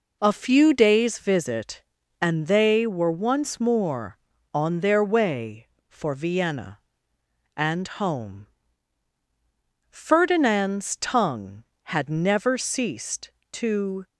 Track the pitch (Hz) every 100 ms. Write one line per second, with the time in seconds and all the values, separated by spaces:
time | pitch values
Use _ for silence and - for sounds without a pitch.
0 | _ _ 208 - - 262 311 277 214 214
1 | 233 - - 190 143 113 - - _ _
2 | _ _ 175 165 151 208 214 220 226 175
3 | 170 165 226 277 294 - 226 233 185 127
4 | 104 - _ _ _ 147 160 175 202 208
5 | 208 226 202 131 113 107 _ _ _ _
6 | 156 135 170 180 170 143 95 101 _ _
7 | _ _ _ _ _ - 151 170 185 -
8 | 196 139 107 95 104 _ _ _ _ _
9 | _ _ _ _ _ _ _ _ _ -
10 | - 320 349 359 262 208 196 202 - -
11 | - 247 190 117 98 101 _ _ - 160
12 | 135 156 180 208 247 254 - - 233 135
13 | - - - _ _ - 233 208 196 190
14 | 185